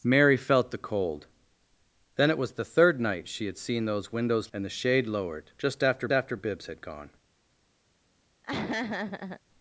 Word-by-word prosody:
Mary 140 +2 +7
felt 130 -1 +3
the - - -7
cold 90 -8 -4 0.9
then 145 +3 +5
it - - -1
was 130 -3 -3
the 115 - -5
third 170 -4 +6
night 100 -8 -2
she 110 - -6
had 95 -2 -7
seen 115 -2 -3
those 105 -2 -3
windows 115 -1 -1
and 100 -2 -5
the 95 - -6
shade 125 +2 +2
lowered, 95 -8 -5
just 140 0 -2
after 130 -1 +2
after 135 -1 +1
Bibbs - - -6
had - - -12
gone. 75 -1 -14
115 Hz, 155 wpm, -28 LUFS, 100-130 Hz, 0.9 s, Mary